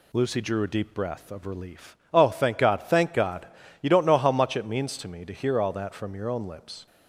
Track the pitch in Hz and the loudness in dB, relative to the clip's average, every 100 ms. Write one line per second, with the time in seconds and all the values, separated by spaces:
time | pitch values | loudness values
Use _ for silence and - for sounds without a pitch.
0 | _ 120 123 123 110 113 104 107 104 - | _ -2 0 -2 -2 -2 0 -2 -4 -4
1 | 92 78 - 98 95 92 92 85 - _ | -6 -6 -12 -12 -10 -10 -12 -16 -20 _
2 | _ 165 135 - 127 110 117 98 - 170 | _ 4 4 4 0 4 2 2 2 2
3 | 170 - 95 90 - - - - 143 180 | 2 0 0 -4 -14 -20 -20 -8 2 4
4 | 160 147 135 131 127 127 110 117 135 - | 6 4 4 2 0 -2 -4 -4 -4 -8
5 | 98 87 85 95 135 127 98 95 98 - | -12 -12 -12 -4 -2 0 0 -4 -8 -10
6 | 101 98 113 123 98 80 - - - _ | -10 -8 -6 -6 -8 -12 -16 -20 -20 _